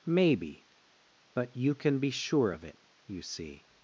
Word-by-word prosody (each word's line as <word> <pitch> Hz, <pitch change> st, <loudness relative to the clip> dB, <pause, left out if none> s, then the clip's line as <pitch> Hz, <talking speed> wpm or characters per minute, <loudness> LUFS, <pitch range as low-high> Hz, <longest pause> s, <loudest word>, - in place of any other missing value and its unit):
maybe. 160 Hz, -, +3 dB, 0.7 s
But 125 Hz, 0 st, -3 dB
you 135 Hz, +4 st, +2 dB
can 140 Hz, -1 st, +2 dB
be 140 Hz, +1 st, +1 dB
sure 135 Hz, -, +2 dB
of 85 Hz, -1 st, -8 dB
it, 80 Hz, -, -16 dB, 0.3 s
you -, -, -10 dB
see." 75 Hz, -4 st, -10 dB
130 Hz, 155 wpm, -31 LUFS, -, 0.7 s, maybe